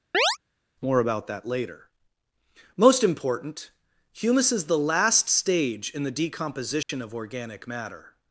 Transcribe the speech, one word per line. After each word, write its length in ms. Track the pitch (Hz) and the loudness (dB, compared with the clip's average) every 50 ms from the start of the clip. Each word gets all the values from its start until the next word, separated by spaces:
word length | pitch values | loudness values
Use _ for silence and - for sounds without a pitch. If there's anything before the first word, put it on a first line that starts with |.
| _ _ - 403 523 719 - - _ _ _ _ _ _ _ _ | _ _ 0 2 2 2 0 -4 _ _ _ _ _ _ _ _
More 180 | - 131 135 127 | -4 2 2 2
about 280 | 117 117 113 107 104 | 2 2 -2 -2 -4
that 180 | - 104 98 - | -8 -10 -10 -6
later. 440 | 113 123 127 120 90 80 - - _ _ _ _ _ _ _ _ _ _ _ _ _ _ - - _ _ | -6 -4 -4 -4 -6 -10 -18 -20 _ _ _ _ _ _ _ _ _ _ _ _ _ _ -20 -20 _ _
Most 260 | - 208 262 254 254 | 8 8 8 8 8
important, 680 | 226 190 156 - - 131 120 117 - 151 156 - - - _ _ _ _ _ _ _ _ | 4 2 2 0 -2 -2 -2 -2 -6 -12 -12 -12 -18 -18 _ _ _ _ _ _ _ _
humus 400 | _ - - 226 247 269 254 - | _ -2 0 2 4 4 4 2
is 120 | 247 208 156 | 0 0 0
the 140 | 151 170 151 | 0 0 2
last 500 | 147 151 160 170 202 226 220 - - - | 2 0 2 2 2 4 2 2 2 2
stage 640 | - - - 190 180 170 147 123 110 104 101 - | 0 0 2 2 2 2 2 0 -2 -6 -8 -8
in 100 | - 147 | -6 -4
the 80 | 143 135 | -4 -4
decomposition 880 | 123 139 165 160 - - 165 151 135 139 123 117 135 156 143 - - 131 | -2 -2 -4 -4 -2 -6 -6 -6 -6 -6 -6 -4 -4 -4 -4 -4 -6 -8
of 140 | 120 104 110 | -8 -6 -8
organic 540 | 117 110 104 127 123 120 113 107 98 - | -8 -8 -8 -8 -8 -8 -8 -12 -12 -10
matter. 500 | 117 120 120 113 101 92 82 - - _ _ _ _ | -10 -8 -8 -8 -10 -12 -14 -18 -20 _ _ _ _